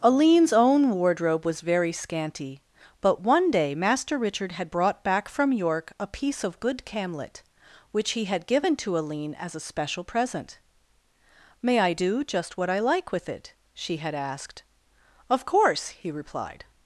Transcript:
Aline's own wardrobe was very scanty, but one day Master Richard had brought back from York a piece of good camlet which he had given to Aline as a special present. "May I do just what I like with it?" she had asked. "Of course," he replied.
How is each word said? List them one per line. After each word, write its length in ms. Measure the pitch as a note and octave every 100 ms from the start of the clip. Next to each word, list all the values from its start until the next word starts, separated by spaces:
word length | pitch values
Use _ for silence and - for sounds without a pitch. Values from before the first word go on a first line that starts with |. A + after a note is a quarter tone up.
Aline's 480 | A#3 C4 D#4+ E4+ D#4+
own 440 | A3 B3 C#4+ C#4
wardrobe 500 | F#3+ F3+ E3 E3 D#3+
was 160 | E3 D#3+
very 300 | D#3+ F3 E3+
scanty, 720 | E3+ - E3 D#3 - C3+ C3+ _ _ - _
but 200 | G3 F3+
one 300 | G3 D#4 F#4
day 240 | G#3+ D3
Master 420 | D3 F#3+ C4 - C#4+
Richard 360 | G#3+ - F#3+
had 200 | F3 E3
brought 320 | F3 F#3 -
back 240 | G3 F#3+ -
from 240 | - C#4
York 420 | A#3+ E3+ D#3+ - -
a 80 | -
piece 380 | - C#4 -
of 160 | G3 E3+
good 240 | A#3+ C4
camlet 580 | - G#3+ F#3 D#3 B2 - _ _ - - _
which 200 | G#3 G#3
he 140 | A#3+
had 220 | G3 F#3+ -
given 300 | C4 F4+ D4
to 200 | - E3+
Aline 380 | D3+ D3+ D3+
as 220 | D3 F3 D#3+
a 40 |
special 440 | - - D3 -
present. 560 | F3 A#3 B3 E3+ - - _ _ _ _ _ _ _ _ _ _
"May 200 | A#3+ A#3+
I 140 | F#3
do 300 | E3 F#3 A#3
just 360 | C#4+ F#3 E3 -
what 100 | F3+
I 100 | F#3+
like 320 | A#3 F4 -
with 160 | F3+ -
it?" 280 | - - _ _
she 240 | - - D#3+
had 160 | D#3+
asked. 520 | D3 C#3 C#3 - - _ _ _ _ _ _ _
"Of 160 | B3+ -
course," 420 | F#4+ G4+ D#3+ -
he 220 | - E3+
replied. 560 | D3+ D3 C#3 G2+ - - _